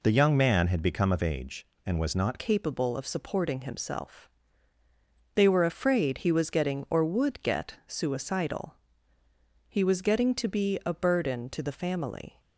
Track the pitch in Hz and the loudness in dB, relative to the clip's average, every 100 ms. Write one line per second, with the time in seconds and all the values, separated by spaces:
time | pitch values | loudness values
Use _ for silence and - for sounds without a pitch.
0 | - 113 147 143 131 95 87 90 87 - | 4 4 4 4 4 4 4 2 0 2
1 | 95 90 85 69 65 - - _ - 85 | 2 2 0 -2 -8 -14 -18 _ -4 -2
2 | 80 95 95 - - 208 160 131 127 120 | 0 0 -2 -2 -2 -2 -2 -2 -2 -2
3 | - 151 - 196 170 131 123 - - - | -6 -8 -4 -2 -2 -4 -6 -8 -6 -8
4 | - - - _ _ _ _ _ _ _ | -8 -16 -20 _ _ _ _ _ _ _
5 | _ _ _ - 196 185 170 - 269 262 | _ _ _ 4 4 6 2 0 0 2
6 | 147 131 175 165 156 165 143 139 139 165 | 0 0 0 2 2 0 0 -4 -2 0
7 | 160 196 285 - - 80 - - _ - | 2 0 -2 -2 -4 -4 -6 -16 _ -6
8 | 151 135 - 190 165 - - _ _ _ | -4 -4 -4 -2 -2 -4 -10 _ _ _
9 | _ _ _ _ _ _ _ 202 185 185 | _ _ _ _ _ _ _ 0 2 2
10 | 196 220 247 247 208 208 196 190 - 170 | 2 2 2 0 -2 0 0 -2 -4 0
11 | 180 175 147 123 123 - 143 - 180 185 | 2 2 0 -4 -6 -6 -6 -6 -4 -4
12 | 135 - - _ _ | -6 -8 -14 _ _